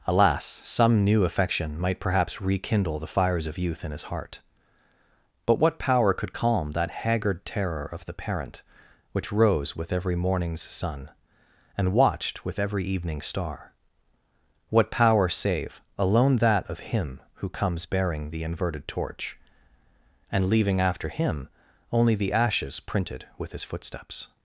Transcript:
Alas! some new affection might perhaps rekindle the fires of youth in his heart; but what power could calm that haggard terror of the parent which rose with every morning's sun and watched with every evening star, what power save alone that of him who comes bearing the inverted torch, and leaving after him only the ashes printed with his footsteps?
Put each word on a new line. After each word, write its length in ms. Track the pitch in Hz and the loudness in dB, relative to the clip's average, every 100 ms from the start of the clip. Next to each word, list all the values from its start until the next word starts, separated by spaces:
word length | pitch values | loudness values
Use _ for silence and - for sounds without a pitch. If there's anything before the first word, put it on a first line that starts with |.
| - | 2
Alas! 540 | 90 98 71 - - | 4 4 4 -4 -4
some 400 | - - 117 113 | 2 4 6 6
new 220 | 101 107 | 4 4
affection 540 | 90 - 90 - 80 76 | 2 2 0 -2 -4 -2
might 200 | 90 92 | -2 -2
perhaps 420 | 95 92 87 - | 0 0 0 -2
rekindle 560 | 95 95 - 107 90 76 | -2 -2 0 0 0 -4
the 160 | 78 | -2
fires 320 | - 92 87 | 0 2 0
of 140 | 78 78 | -4 -4
youth 260 | 87 80 | -6 -4
in 60 | 78 | -8
his 120 | 73 | -8
heart; 360 | - 85 - - _ _ _ _ _ _ _ _ _ _ | -6 -8 -8 -18 _ _ _ _ _ _ _ _ _ _
but 140 | - 113 | 0 2
what 180 | 160 - | 2 0
power 340 | - 127 104 | 0 4 4
could 220 | - 95 | 2 -4
calm 400 | - 117 110 76 | -2 0 0 0
that 180 | 85 85 | -2 -4
haggard 560 | - 113 113 104 87 | -4 -2 0 0 -4
terror 460 | - 107 92 80 71 | -6 -4 -2 -4 -6
of 140 | 87 - | -10 -10
the 80 | |
parent 480 | - - 90 65 - _ - - _ _ | -10 -6 -4 -6 -12 _ -20 -20 _ _
which 220 | 98 - | -6 -2
rose 420 | 104 110 80 71 | 2 4 4 0
with 180 | - 82 | -4 -4
every 220 | 92 92 | -2 0
morning's 480 | 87 92 92 85 82 | 0 0 0 -2 -4
sun 460 | - - 87 71 67 _ _ _ _ _ _ - | -2 -2 -2 -6 -12 _ _ _ _ _ _ 0
and 160 | 95 | 2
watched 520 | 104 131 78 - - | 4 2 2 -8 -6
with 160 | 90 95 | -8 -4
every 240 | 101 104 | -2 -2
evening 360 | 90 95 85 78 | -2 -2 -2 -4
star, 520 | - - 85 71 - _ _ _ _ _ _ _ _ _ _ | -4 -4 -4 -8 -14 _ _ _ _ _ _ _ _ _ _
what 220 | 110 107 | 2 2
power 360 | - 117 110 90 | 4 4 6 4
save 540 | - 104 85 71 - _ - | 2 2 0 -4 -12 _ -2
alone 380 | 95 110 135 127 | 2 4 4 4
that 280 | 117 104 - | 4 2 0
of 240 | 85 - | -10 -4
him 260 | 113 78 65 _ _ | -2 -2 -8 _ _
who 120 | 95 | -8
comes 360 | - 95 87 | -2 -2 0
bearing 460 | - 95 92 76 76 | -2 0 0 -2 -4
the 160 | 82 | -4
inverted 420 | 80 82 90 76 - | -4 -2 -2 -4 -8
torch, 520 | - 76 - - - _ _ _ _ _ _ _ _ _ | -6 -6 -8 -12 -12 _ _ _ _ _ _ _ _ _
and 200 | 98 95 | 0 2
leaving 280 | 110 101 95 | 2 2 2
after 300 | 92 87 78 | 2 0 -6
him 400 | - 160 76 64 _ _ _ _ | -2 -2 -2 -8 _ _ _ _
only 240 | 117 120 | 2 2
the 200 | 104 98 | 2 0
ashes 460 | 110 117 - 69 - | 0 0 -2 -4 -6
printed 440 | - 101 90 65 - - | -2 -4 -2 -8 -14 -10
with 140 | 78 | -6
his 120 | - | -4
footsteps? 640 | - 87 - - - - - _ | -4 -4 -6 -8 -10 -10 -12 _